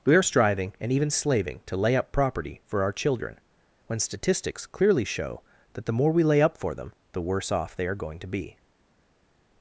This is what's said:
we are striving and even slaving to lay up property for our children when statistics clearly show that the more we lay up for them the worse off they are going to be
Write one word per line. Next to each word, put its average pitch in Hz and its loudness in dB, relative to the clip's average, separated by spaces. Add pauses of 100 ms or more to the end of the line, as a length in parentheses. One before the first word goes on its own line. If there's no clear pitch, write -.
we 147 6
are 185 6
striving 104 2
and 117 -2
even 147 0
slaving 107 -2
to - -8
lay 110 2
up - -4
property 85 -2
for 101 0
our 98 0
children 113 -4 (460)
when 113 -4
statistics - -4
clearly 185 2
show 65 -6 (300)
that - -8
the 113 -2
more 139 2
we 165 4
lay 151 6
up 160 2
for 82 -4
them 64 -12 (200)
the 92 -4
worse 92 -2
off 85 -2
they 90 -4
are 95 -2
going 85 -8
to - -12
be 92 -8 (1040)